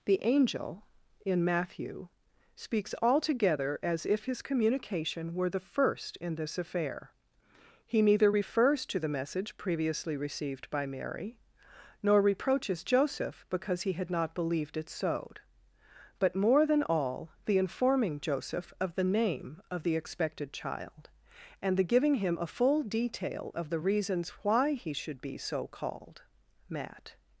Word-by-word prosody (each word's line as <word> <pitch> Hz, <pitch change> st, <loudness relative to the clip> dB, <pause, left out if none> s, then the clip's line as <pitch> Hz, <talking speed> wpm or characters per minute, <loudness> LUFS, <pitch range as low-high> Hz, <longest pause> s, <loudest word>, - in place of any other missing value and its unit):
The 195 Hz, -2 st, +3 dB
angel 235 Hz, -, +2 dB, 0.4 s
(in 180 Hz, -2 st, +3 dB
Matthew) 175 Hz, +1 st, -2 dB, 0.5 s
speaks 215 Hz, -3 st, -3 dB
altogether 225 Hz, -, +3 dB
as 165 Hz, -2 st, 0 dB
if 215 Hz, +1 st, +1 dB
his 255 Hz, -2 st, -3 dB
communication 205 Hz, -, -1 dB
were 180 Hz, 0 st, +1 dB
the 190 Hz, -, -1 dB
first 270 Hz, +8 st, 0 dB
in 170 Hz, -1 st, -4 dB
this 155 Hz, +1 st, -5 dB
affair: 170 Hz, -5 st, -4 dB, 0.7 s
he 220 Hz, -1 st, +3 dB
neither 210 Hz, 0 st, +7 dB
refers 230 Hz, +7 st, +3 dB
to 190 Hz, -, -2 dB
the 155 Hz, -, -1 dB
message 150 Hz, +9 st, -4 dB
previously 160 Hz, -3 st, -1 dB
received 140 Hz, -2 st, -5 dB
by 145 Hz, -1 st, -1 dB
Mary, 195 Hz, -, -7 dB, 0.6 s
nor 205 Hz, 0 st, +6 dB
reproaches 200 Hz, -2 st, +1 dB
Joseph 270 Hz, +3 st, +1 dB
because 185 Hz, -1 st, -2 dB
he 195 Hz, -, 0 dB
had 185 Hz, 0 st, -4 dB
not 165 Hz, -2 st, -1 dB
believed 165 Hz, -3 st, -1 dB
it; 155 Hz, +1 st, -4 dB
sowed -, -, -4 dB, 0.8 s
but 185 Hz, -1 st, +3 dB
more 250 Hz, +10 st, +6 dB
than 300 Hz, -1 st, +3 dB
all, 155 Hz, -1 st, -1 dB
the 200 Hz, -3 st, +4 dB
informing 200 Hz, -, +2 dB
Joseph 150 Hz, +4 st, -3 dB
of 185 Hz, -2 st, -2 dB
the 185 Hz, -, +1 dB
name 190 Hz, -, 0 dB
of 180 Hz, -3 st, -5 dB
the 165 Hz, -2 st, +1 dB
expected 155 Hz, -3 st, -4 dB
child, -, -, -8 dB, 0.5 s
and 190 Hz, -1 st, +1 dB
the 190 Hz, -, +5 dB
giving 255 Hz, +9 st, +4 dB
him 185 Hz, -8 st, 0 dB
a 170 Hz, -, -2 dB
full 275 Hz, -, +2 dB
detail 225 Hz, +2 st, -3 dB
of 170 Hz, -2 st, -5 dB
the 165 Hz, -1 st, -1 dB
reasons 190 Hz, 0 st, 0 dB
why 250 Hz, +8 st, +4 dB
he 180 Hz, -, -5 dB
should 145 Hz, -1 st, -6 dB
be 140 Hz, -1 st, -7 dB
so -, -, -3 dB
called, -, -, -9 dB, 0.5 s
(Matt. -, -, -9 dB
185 Hz, 145 wpm, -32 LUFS, 160-220 Hz, 0.8 s, neither